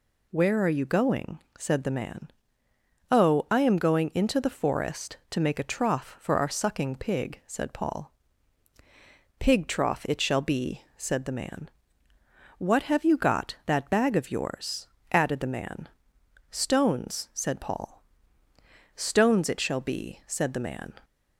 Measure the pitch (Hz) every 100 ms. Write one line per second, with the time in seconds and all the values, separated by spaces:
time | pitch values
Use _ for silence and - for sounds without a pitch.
0 | _ _ _ 165 180 220 185 147 135 175
1 | 262 - - 160 _ - - 147 135 131
2 | - - 156 _ _ _ _ _ _ _
3 | _ 247 170 151 - 233 277 185 160 160
4 | 160 - 214 277 254 - 151 139 - -
5 | - - _ - 151 147 147 - 233 139
6 | - - - 156 147 - 208 - 135 131
7 | - 160 - - _ - - - - -
8 | 151 _ _ _ _ _ _ _ _ -
9 | - _ _ _ - 247 156 - 131 -
10 | - 151 - 139 143 131 123 - _ _
11 | - 135 135 127 - - 156 _ _ _
12 | _ _ _ _ - _ 180 247 - 302
13 | 320 302 139 92 - - - 143 - 202
14 | 262 196 135 107 67 - - - - _
15 | _ 175 147 139 131 127 - - - _
16 | _ _ _ _ _ - - 269 269 127
17 | - - - - - 131 - - - -
18 | _ _ _ _ _ _ _ - _ -
19 | - 311 311 214 160 - - 135 135 -
20 | - - - - 143 131 110 65 - -
21 | _ _ _